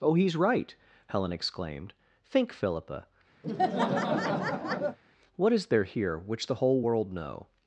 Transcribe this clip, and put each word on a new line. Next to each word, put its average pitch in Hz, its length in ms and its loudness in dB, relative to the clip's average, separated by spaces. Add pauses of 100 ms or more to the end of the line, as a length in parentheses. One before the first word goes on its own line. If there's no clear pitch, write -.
"Oh, 156 120 6
he's 180 200 4
right!" 196 400 0 (340)
Helen 95 220 0
exclaimed. 85 600 -6 (300)
"Think, 254 300 0
Philippa! 82 520 -4 (2250)
What 214 160 4
is 208 140 0
there 104 180 4
here 90 320 -2
which 104 300 -6
the 127 120 -2
whole 131 240 4
world 113 340 0
know? 71 340 -8 (200)